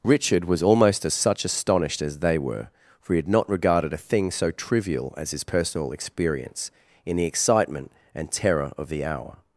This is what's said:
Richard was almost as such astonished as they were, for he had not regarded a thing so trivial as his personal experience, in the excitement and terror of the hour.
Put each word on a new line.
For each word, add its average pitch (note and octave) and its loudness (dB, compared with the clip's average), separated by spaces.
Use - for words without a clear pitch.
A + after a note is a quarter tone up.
Richard G2+ 2
was E2+ 2
almost G#2+ 6
as D#2+ 0
such - 0
astonished - 0
as D2 -6
they E2 2
were, A1+ -6
for - -2
he F2 4
had D#2 0
not G#2 4
regarded E2+ 2
a D2+ -6
thing F#2+ 0
so E2+ -2
trivial E2 -2
as D#2 -8
his D2 -8
personal E2 -2
experience, D2 -6
in F2 -4
the F2 2
excitement E2 0
and D#2+ -8
terror D2+ 0
of D2+ -8
the D2 -4
hour. D2 -8